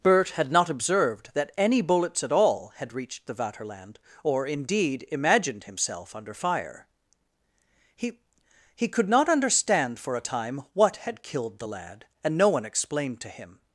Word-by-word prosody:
Bert 190 0 +6
had 155 -4 -2
not 175 0 +5
observed 125 - 0
that 145 0 -1
any 215 +6 +4
bullets 175 -4 +1
at - - -6
all - - +3
had 115 - -10
reached 125 -1 -9
the - - -8
Vaterland 105 -1 -9 0.3
or, 135 -3 0
indeed, 145 -1 -2
imagined 145 - +2
himself 90 -2 -4
under 110 -1 -12
fire. 175 +11 -4 1.1
He 240 0 -7 0.5
He 235 - -1
could 225 -3 0
not 270 +7 +5
understand 210 - +3
for 125 +1 -4
a 120 - -5
time 125 +5 -5
what 210 +1 +4
had 235 +2 -10
killed 115 -2 -6
the 115 - -9
lad, 100 0 -12 0.2
and 155 0 -1
no 200 +4 +6
one - - -1
explained 140 -6 -3
to - - -12
him. - - -18
150 Hz, 165 wpm, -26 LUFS, -, 1.1 s, Bert